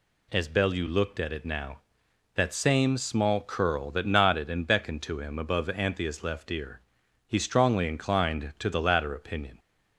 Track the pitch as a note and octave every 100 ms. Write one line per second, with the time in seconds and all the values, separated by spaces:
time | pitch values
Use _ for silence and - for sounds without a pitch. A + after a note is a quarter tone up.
0 | _ _ _ F#2+ D#2 F2 F#2+ F2+ E2+ F2+
1 | G2+ - D#2 D#2 E2 D2+ C#2 C2+ _ _
2 | _ _ _ - F2+ - C#3+ C3+ C3 C3
3 | - A2 G#2 G#2 - - F2+ D2 C#2+ E2
4 | F#2+ G2+ G2 D#2+ D2 E2+ E2+ G#2 - D2+
5 | - D2+ D2 D2+ D#2+ F2 E2 F#2 G2 -
6 | D#2+ D2 E2 D#2 - E2 C2+ - _ _
7 | _ _ _ G#2 - B2 B2+ G#2+ E2 D#2
8 | - G2 E2 D#2 C#2+ - G#2 E2 E2+ F2
9 | D2+ C#2 - E2 C2+ - _ _ _